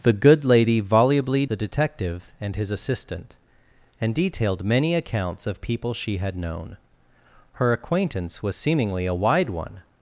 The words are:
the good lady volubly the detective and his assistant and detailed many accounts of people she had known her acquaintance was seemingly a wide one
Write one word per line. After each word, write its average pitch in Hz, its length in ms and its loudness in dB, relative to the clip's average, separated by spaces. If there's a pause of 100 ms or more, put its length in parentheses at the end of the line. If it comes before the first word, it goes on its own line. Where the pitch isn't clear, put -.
the 120 100 6
good 143 300 6
lady 117 360 4
volubly 131 680 2
the 113 80 -4
detective 98 680 -4 (160)
and 101 140 -6
his 104 160 -4
assistant - 640 -6 (640)
and 113 140 -2
detailed 107 480 -2
many 135 320 0
accounts 95 500 -4
of 101 160 -6
people 120 320 -4
she 104 240 -4
had 95 180 -4
known 85 420 -8 (760)
her 123 180 2
acquaintance 117 720 -2
was 98 140 -2
seemingly 107 520 0
a 90 80 0
wide 123 360 2
one 90 320 -8 (200)